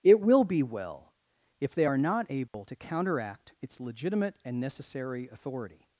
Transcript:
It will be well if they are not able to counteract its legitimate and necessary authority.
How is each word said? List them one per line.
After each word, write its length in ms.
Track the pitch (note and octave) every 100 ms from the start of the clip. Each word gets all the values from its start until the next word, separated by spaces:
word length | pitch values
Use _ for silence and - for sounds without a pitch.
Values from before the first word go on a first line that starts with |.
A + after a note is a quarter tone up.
It 160 | F3+ G#3+
will 240 | G#3 C4
be 200 | G3+ E3+
well 500 | B2+ A2 F2+ C#2+ - _ _ _ _ _
if 160 | C#3
they 100 | -
are 140 | D3+ C3+
not 280 | D#3 A3 A3+
able 380 | C3+ B2 G#2
to 120 | G2+
counteract 760 | B2+ - E3 F#3+ D3+ G#2+ G2+ - _
its 180 | C#3 -
legitimate 580 | B2 A2+ E3 G#3 G3+ -
and 160 | B2+ B2
necessary 720 | C3 - - C#3 C3 B2 B2+
authority. 580 | A2+ C#3+ C3 G#2 D#2+ _